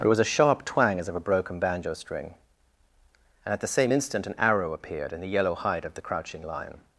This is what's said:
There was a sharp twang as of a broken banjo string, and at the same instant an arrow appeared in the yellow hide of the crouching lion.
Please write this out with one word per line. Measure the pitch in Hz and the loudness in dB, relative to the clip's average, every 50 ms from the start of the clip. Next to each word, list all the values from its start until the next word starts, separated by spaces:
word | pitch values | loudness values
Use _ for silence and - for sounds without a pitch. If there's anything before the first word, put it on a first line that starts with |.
There | - 107 | 6 6
was | 110 | 6
a | 107 110 | 6 4
sharp | - - - 151 147 135 - - | 2 4 4 6 6 4 2 -2
twang | - - 147 127 107 98 90 | -2 2 4 4 4 4 0
as | 85 | -4
of | 92 87 | -4 -6
a | 87 | -4
broken | 82 101 98 92 90 - 92 87 | 0 2 2 2 0 -2 -4 -2
banjo | 95 92 90 90 85 90 80 | 0 0 0 -2 -4 -6 -8
string, | - - - 85 73 69 78 - _ _ _ _ _ _ _ _ _ _ _ _ _ _ _ _ _ _ _ _ _ _ | -8 -8 -8 -8 -8 -8 -10 -16 _ _ _ _ _ _ _ _ _ _ _ _ _ _ _ _ _ _ _ _ _ _
and | 104 104 | -4 -4
at | 101 | -2
the | - | -2
same | - - 143 135 120 | -2 2 2 4 4
instant | 131 143 135 - - 101 92 | 4 2 2 0 -4 -4 -4
an | 98 104 | -6 -4
arrow | - 117 113 107 101 90 80 | 0 2 2 4 2 0 -2
appeared | 80 - - - 85 76 71 71 | -6 -8 -10 -10 -8 -6 -6 -6
in | 82 82 | -8 -8
the | 90 | -6
yellow | 95 101 98 95 92 85 | -2 0 2 2 2 0
hide | - - 104 90 85 82 | 0 -2 -2 -2 -2 -6
of | 80 - | -8 -12
the | - | -12
crouching | - - 95 82 - - - 82 | -6 -6 -6 -6 -6 -8 -14 -12
lion. | 82 80 80 71 71 - - - _ _ _ | -10 -8 -8 -8 -10 -10 -14 -18 _ _ _